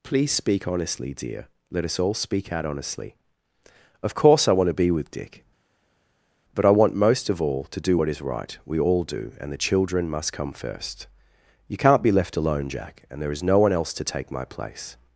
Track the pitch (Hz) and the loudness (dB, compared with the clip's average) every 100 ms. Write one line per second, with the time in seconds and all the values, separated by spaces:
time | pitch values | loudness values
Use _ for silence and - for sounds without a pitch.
0 | - 135 139 - - 101 - 90 80 - | 0 0 0 0 0 0 0 -4 -4 -6
1 | 64 69 62 53 - _ _ 85 82 - | -8 -8 -10 -10 -14 _ _ -4 -4 0
2 | 92 107 - 98 98 85 78 71 - - | 0 0 -2 -4 -4 -6 -4 -6 -8 -8
3 | 50 _ _ _ _ _ - _ _ _ | -10 _ _ _ _ _ -20 _ _ _
4 | 107 - 151 151 - 95 90 78 87 82 | -6 6 6 8 4 4 2 2 2 2
5 | 69 - - - _ _ _ _ _ _ | -2 -10 -12 -18 _ _ _ _ _ _
6 | _ _ _ _ _ - 101 104 107 101 | _ _ _ _ _ 4 6 8 6 4
7 | 104 131 - 87 78 67 69 - 92 87 | 2 2 0 0 0 -2 -6 -6 0 2
8 | 78 73 69 58 - - - 80 76 90 | 2 -2 -6 -6 -8 -16 -6 0 2 2
9 | 78 62 55 - 71 71 - 95 92 90 | 0 -8 -10 -12 -10 -6 0 0 2 -2
10 | 85 76 - - 71 67 58 50 - - | -2 -4 -6 -6 -8 -6 -10 -8 -12 -12
11 | - _ _ _ _ _ _ 101 139 135 | -18 _ _ _ _ _ _ 2 4 6
12 | 110 98 87 - 78 73 69 65 - - | 4 2 0 -2 0 -2 -4 -8 -12 -18
13 | _ 69 76 73 90 98 104 90 80 - | _ -8 -6 -4 2 4 4 2 -4 -6
14 | 71 71 - 65 64 - 53 - - - | -6 -6 -8 -10 -10 -10 -12 -12 -16 -18
15 | _ | _